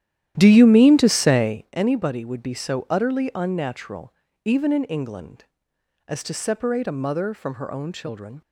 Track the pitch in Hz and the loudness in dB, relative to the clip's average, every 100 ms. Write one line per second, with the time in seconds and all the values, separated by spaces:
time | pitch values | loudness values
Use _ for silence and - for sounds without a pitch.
0 | _ _ _ - 202 214 240 220 269 294 | _ _ _ 4 6 8 8 8 8 6
1 | 240 - 156 127 110 110 _ - 220 262 | 4 2 2 2 0 -4 _ -4 -4 -2
2 | 165 123 117 123 127 123 - 131 - 180 | -4 -6 -10 -10 -10 -10 -8 -8 -4 -4
3 | 240 262 262 190 180 180 139 123 - 95 | -2 -4 -6 -6 -6 -4 -6 -10 -14 -14
4 | - _ _ _ 214 262 294 294 262 156 | -14 _ _ _ -4 -2 0 -2 -4 -6
5 | 123 101 - - _ _ _ _ _ _ | -8 -12 -16 -20 _ _ _ _ _ _
6 | - 147 - 160 - 214 240 240 240 143 | -12 -12 -10 -8 -6 -6 -4 -4 -6 -6
7 | 135 151 202 214 139 120 135 131 151 - | -6 -6 -6 -8 -12 -10 -12 -10 -10 -12
8 | 156 107 101 139 _ | -14 -14 -16 -18 _